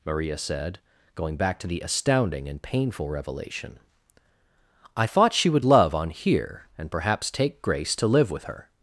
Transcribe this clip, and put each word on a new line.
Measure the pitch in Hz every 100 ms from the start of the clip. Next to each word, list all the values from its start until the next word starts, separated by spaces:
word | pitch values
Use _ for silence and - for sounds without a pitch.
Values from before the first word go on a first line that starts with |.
Maria | - 78 78 73
said, | - 71 80 92 _ _ _
going | - 80 78
back | 95 -
to | 87
the | 87
astounding | - - - 131 107 71 69
and | 71
painful | - 131 131 - 76
revelation." | 73 67 67 - - - - _ _ _ _ _ _ _ _ _ _ -
I | - 117
thought | - 226
she | - 180
would | 151
love | 127 135 82
on | 78 82
here, | 82 196 104 - - - -
and | 80
perhaps | 82 98 107 -
take | - 143 -
Grace | - 73 78 -
to | 113
live | 135 127
with | 71
her. | - - - _